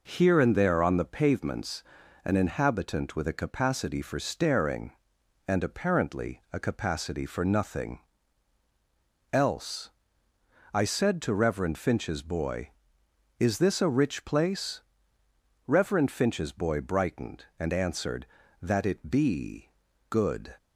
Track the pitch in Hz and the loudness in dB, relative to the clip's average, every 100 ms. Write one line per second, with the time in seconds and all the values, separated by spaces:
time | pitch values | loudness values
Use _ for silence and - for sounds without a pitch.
0 | - - 180 170 123 101 98 85 87 92 | -14 4 6 6 6 6 4 4 4 2
1 | 80 - 147 127 73 60 - - - - | 0 0 2 2 -2 -6 -8 -12 -14 -20
2 | - - - 95 92 - 143 104 85 80 | -20 -10 0 2 2 2 0 0 -4 -4
3 | 71 - 78 - 80 - 131 131 90 71 | -4 -4 -4 -4 -8 -2 -2 -2 -4 -6
4 | - 73 - - 165 123 76 60 58 _ | -6 -8 -8 -2 0 2 0 -2 -8 _
5 | _ _ _ _ - 95 82 - 175 175 | _ _ _ _ -2 -2 -2 -6 -2 0
6 | 82 69 60 64 _ 90 - - 107 107 | 0 -4 -8 -10 _ -6 -6 -4 -4 -4
7 | - 71 69 - 90 104 - 73 58 62 | -4 -6 -6 -2 0 0 0 -6 -8 -10
8 | _ _ _ _ _ _ _ _ _ _ | _ _ _ _ _ _ _ _ _ _
9 | _ _ _ 131 139 73 - - - _ | _ _ _ 2 2 0 -8 -12 -14 _
10 | _ _ _ _ _ _ - - 104 - | _ _ _ _ _ _ -4 0 0 2
11 | 202 180 - 101 113 98 87 78 - 117 | 0 0 -2 2 2 2 -2 0 0 0
12 | - 76 76 85 69 60 62 _ _ _ | 0 -6 -4 -4 -2 -4 -10 _ _ _
13 | _ _ _ _ 120 104 180 - 180 127 | _ _ _ _ 0 2 0 2 0 2
14 | 143 - - 147 175 196 - - _ _ | 0 -2 -2 0 0 -4 -8 -12 _ _
15 | _ _ _ _ _ _ - 156 202 190 | _ _ _ _ _ _ 2 2 4 2
16 | 139 - 120 - 76 - 82 76 67 95 | 2 2 0 2 -6 -2 -2 0 0 0
17 | 92 - 60 - - _ 82 90 92 80 | 0 -4 -12 -12 -20 _ -2 0 0 -2
18 | - 62 - - _ _ 87 98 98 85 | -6 -6 -10 -20 _ _ -2 0 0 -4
19 | 76 131 151 76 57 52 _ _ _ _ | -2 0 2 -2 -6 -12 _ _ _ _
20 | _ 110 98 57 55 - _ | _ 0 0 -2 -10 -20 _